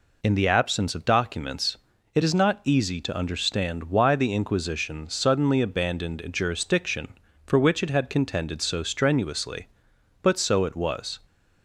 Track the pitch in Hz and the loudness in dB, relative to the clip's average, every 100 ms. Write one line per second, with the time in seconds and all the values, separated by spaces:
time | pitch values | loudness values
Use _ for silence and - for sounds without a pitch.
0 | _ _ 107 98 95 98 - - 92 85 | _ _ 2 4 6 4 2 -2 -2 -2
1 | - 113 120 85 69 67 - - _ _ | 2 2 2 -8 -8 -4 -6 -6 _ _
2 | _ 156 160 180 196 202 - 139 95 87 | _ 0 0 2 2 2 2 2 2 -4
3 | - - 90 87 - 104 90 85 82 101 | -4 -4 -4 -2 -2 -2 -2 -4 -2 4
4 | 123 143 127 104 104 98 82 78 - 78 | 4 4 2 0 0 -2 -2 -4 -6 -8
5 | 78 - 135 135 143 135 113 92 87 87 | -8 0 2 4 4 2 0 0 -2 -2
6 | 85 82 90 - 90 85 - 180 - - | -4 -6 -6 -2 -2 -2 -2 -2 -2 -8
7 | - - _ _ - 139 143 170 170 139 | -10 -18 _ _ 0 4 4 2 0 -2
8 | 127 143 139 90 80 82 - 85 80 - | 0 -2 0 -2 -4 -6 -4 -4 -6 0
9 | 135 147 82 73 - - - _ _ _ | 2 2 0 -6 -8 -10 -14 _ _ _
10 | _ _ 185 185 - 98 90 82 85 67 | _ _ 0 0 0 2 2 -2 -4 -4
11 | - - _ _ _ _ | -8 -14 _ _ _ _